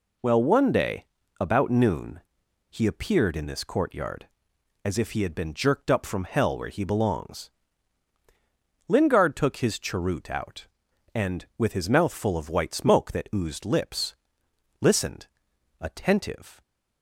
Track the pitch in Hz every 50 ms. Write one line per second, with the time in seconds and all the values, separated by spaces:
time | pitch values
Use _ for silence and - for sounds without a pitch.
0 | _ _ _ _ - 123 117 117 120 147 208 262 285 233 135 95 69 58 52 52
1 | _ _ _ _ _ _ _ _ 98 82 110 127 143 - 123 123 123 110 85 67
2 | 58 57 - 82 _ _ _ _ _ _ _ _ _ _ - - 113 101 - _
3 | - - 220 170 117 90 76 80 76 73 67 - - - - 104 87 - - -
4 | 69 50 50 - - _ _ _ _ _ _ _ _ _ _ _ _ 101 92 117
5 | 110 - - 110 101 90 76 - 82 80 73 - - 139 139 - _ - 135 -
6 | - - - 98 90 - - 147 123 85 67 60 60 58 - - 101 87 104 107
7 | 110 107 85 57 - - - - - - _ _ _ _ _ _ _ _ _ _
8 | _ _ _ _ _ _ _ _ _ _ _ _ _ _ _ _ _ - 185 277
9 | 320 311 262 208 185 156 127 - 151 135 - - 131 113 - - - - - 95
10 | 85 92 87 71 - - 67 71 - - - - - _ _ _ _ _ _ _
11 | _ _ _ 117 101 92 90 82 - _ _ - 113 104 - 101 80 90 123 156
12 | 175 147 - - - 107 87 82 76 80 82 87 82 - - - - - 107 -
13 | - - - 87 - - - 101 87 78 73 - - 98 147 165 - _ - -
14 | - - _ _ _ _ _ _ _ _ _ _ _ _ _ _ - 170 214 -
15 | - 71 - - - _ _ _ _ _ _ _ _ _ _ _ 82 - _ -
16 | - - 196 208 - - - - - - - _ _ _ _ _ _ _ _ _